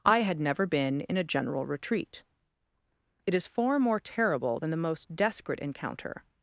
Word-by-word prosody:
"I 230 - +8
had 185 -7 0
never 150 +6 +2
been 140 -5 +1
in 185 - -2
a 185 - +3
general 135 -4 -1
retreat. 230 - -3 1.0
It 195 - +2
is 180 - 0
far 255 +4 +2
more 230 -5 +4
terrible 200 - +1
than 160 0 -3
the 160 - -1
most 165 0 -3
desperate 210 +4 0
encounter. 140 -1 -7
170 Hz, 170 wpm, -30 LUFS, 145-220 Hz, 1.0 s, I